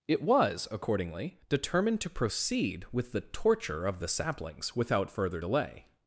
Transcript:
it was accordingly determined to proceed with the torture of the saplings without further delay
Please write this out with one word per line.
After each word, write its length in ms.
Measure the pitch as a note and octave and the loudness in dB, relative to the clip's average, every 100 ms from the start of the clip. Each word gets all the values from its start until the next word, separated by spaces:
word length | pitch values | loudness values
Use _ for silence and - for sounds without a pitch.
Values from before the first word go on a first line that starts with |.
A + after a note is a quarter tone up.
| - | 0
it 140 | D3+ | 0
was 460 | E3 C4+ A#2 F2 - | 4 6 4 0 -6
accordingly 680 | G#2+ - G2+ E2+ E2 D3+ - _ | -4 0 0 0 -4 -6 -8 _
determined 540 | C#3+ - F3 G#3+ G#3+ | -2 2 2 2 0
to 80 | F3 | -4
proceed 760 | - A2+ - - B3+ B2 F2 - | -2 -2 0 -2 0 0 -4 -4
with 200 | B2 A#2+ | -4 -2
the 100 | A2 | -4
torture 640 | - - A3 A3+ - D#2 | -4 0 2 2 0 -2
of 140 | F#2 F2+ | -2 -2
the 80 | - | -4
saplings 680 | - D3 - D#2+ D#2 - | -2 -2 -4 -8 -8 -6
without 360 | A#2+ A#2 A2 F#2+ | -2 2 2 0
further 300 | - F#2+ E2+ | 0 -2 0
delay 480 | E2+ C#3 E2 A1+ - _ | 0 0 0 -10 -20 _